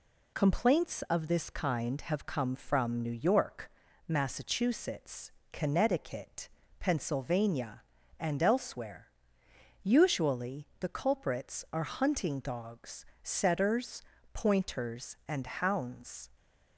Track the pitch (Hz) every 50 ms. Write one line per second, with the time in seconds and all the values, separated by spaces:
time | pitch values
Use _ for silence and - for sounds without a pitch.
0 | _ _ _ _ _ _ _ - 202 196 - - - 240 277 330 349 - - -
1 | - - 170 170 156 151 175 165 - - _ - - 143 123 117 117 120 131 151
2 | - - 156 147 - - - 160 135 127 131 - - - 156 135 123 117 120 120
3 | 117 117 117 117 123 175 208 196 - - - - - - - _ _ _ _ _
4 | _ - 160 151 139 139 - - 170 - - - 240 247 233 - - - 110 -
5 | _ - - - - - - - _ _ - - 151 143 143 165 208 226 196 156
6 | - - - 107 - _ _ - - - - _ _ _ - - - 196 170 147
7 | - - 156 135 127 127 175 190 214 208 170 135 117 110 107 - - _ _ _
8 | _ _ - - 165 156 147 135 156 190 240 262 - - - 123 117 107 95 101
9 | 110 _ _ _ _ _ _ _ _ _ - - - - _ _ - 190 226 294
10 | 359 359 - - 165 147 131 120 123 123 135 147 147 _ _ _ - 180 _ -
11 | - 262 277 277 - 143 123 123 - - - - - - - - 135 - - -
12 | 269 285 294 - - 165 143 135 - 143 123 120 113 113 117 - - - - -
13 | - - - _ - - - - - 185 170 170 196 208 226 247 254 - - -
14 | - - - _ - - _ - - 214 202 190 185 - - 135 120 117 117 120
15 | - - - _ _ - 156 139 123 - - - 180 190 202 180 127 123 127 139
16 | 147 - - - - - - _ _ _ _ _ _ _ _